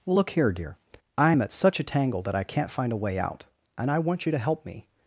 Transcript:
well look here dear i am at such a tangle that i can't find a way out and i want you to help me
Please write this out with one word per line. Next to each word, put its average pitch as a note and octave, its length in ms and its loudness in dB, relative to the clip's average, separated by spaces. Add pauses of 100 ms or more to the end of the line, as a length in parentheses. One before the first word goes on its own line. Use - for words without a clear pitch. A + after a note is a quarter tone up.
well F#3 120 2
look G3 140 2
here C3 220 2
dear E2+ 260 -8 (400)
i D#3 140 6
am D3 120 4
at G2 100 -2
such - 280 2
a D3 40 -4
tangle B2+ 400 0
that G2 120 -2
i G2 80 0
can't - 280 -4
find B2 200 -2
a A2 60 -2
way G2 220 -2
out - 260 -4 (320)
and C3 140 -2
i D#3 80 0
want E3+ 260 -2
you E3 60 0
to D3+ 60 -2
help D3 280 -2
me - 220 -14 (180)